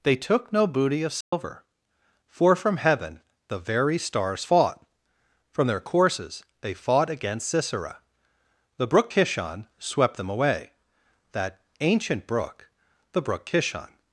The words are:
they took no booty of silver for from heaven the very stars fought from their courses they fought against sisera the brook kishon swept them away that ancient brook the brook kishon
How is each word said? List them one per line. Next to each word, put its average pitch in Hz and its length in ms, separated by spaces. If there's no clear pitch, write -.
they 139 120
took 226 360
no 214 160
booty 139 360
of 160 100
silver - 500
for 175 300
from 196 220
heaven 113 440
the 101 100
very 127 400
stars 95 440
fought - 460
from 139 160
their 107 140
courses 170 640
they 101 140
fought 139 360
against 107 380
sisera 113 500
the 127 100
brook 208 240
kishon 98 600
swept - 380
them 92 140
away 113 420
that 95 320
ancient 151 460
brook - 440
the - 100
brook 113 240
kishon - 500